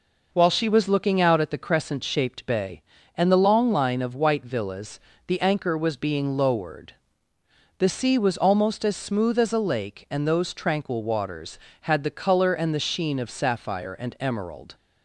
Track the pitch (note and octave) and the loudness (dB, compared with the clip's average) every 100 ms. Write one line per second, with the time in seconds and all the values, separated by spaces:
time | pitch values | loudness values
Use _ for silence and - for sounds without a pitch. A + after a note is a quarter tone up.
0 | _ _ _ F3 F3 - A3+ G#3+ F#3+ G3 | _ _ _ 4 4 4 2 2 4 0
1 | G3+ F#3+ F3 E3 D#3 C#3+ - D#3+ - C#3 | 2 4 4 4 2 -4 -2 -2 0 -6
2 | - - B2+ - - A2+ G2 F#2 _ _ | -2 -2 -2 -4 -4 -2 -2 -10 _ _
3 | _ - F3 F#3 F#3+ A3 B3 F3+ C3 B2+ | _ -2 2 4 4 4 2 2 0 0
4 | B2+ B2+ D#3 D3 B2 A#2+ G2 F#2+ G#2 - | -4 0 0 0 -2 -4 -4 -6 -10 -16
5 | _ _ - F3+ F#3 G3 F#3 D#3+ D#3+ C#3 | _ _ -4 0 2 0 0 0 -2 -2
6 | D3+ C#3+ C#3 C3+ C3+ A#2 E2+ - - _ | -2 0 -2 0 0 0 -6 -14 -18 _
7 | _ _ _ _ _ _ _ _ F#3 - | _ _ _ _ _ _ _ _ 0 2
8 | C4 C4 G3+ E3+ F#3 G3+ G#3+ - G#3+ G3+ | 2 2 2 2 4 4 2 0 -2 -4
9 | - G3+ A3+ A#3 A#3 A3+ G3+ A#2+ G2+ - | -4 0 2 2 0 0 0 -2 -4 -12
10 | - C#3+ D3 E3 F3+ - F3+ D3+ C#3 A#2 | -8 -2 0 0 -2 -4 -2 -2 -4 -4
11 | A2 A2 G2 E2 E2 - - _ - D3+ | -2 -2 -2 -8 -12 -16 -20 _ -2 0
12 | C#3+ - G3 F#3 F#3 F3 E3 D3+ - - | 0 -4 0 2 2 0 -2 -2 -4 -4
13 | D#3 C#3 A#2 - C3+ A#2 - F#2 F#2 F#2 | -2 -2 -4 -2 -2 -2 -6 -6 -8 -8
14 | B2 - C3+ A2+ F2+ C#2+ C#2+ - _ _ | -10 -6 -4 -4 -8 -12 -18 -20 _ _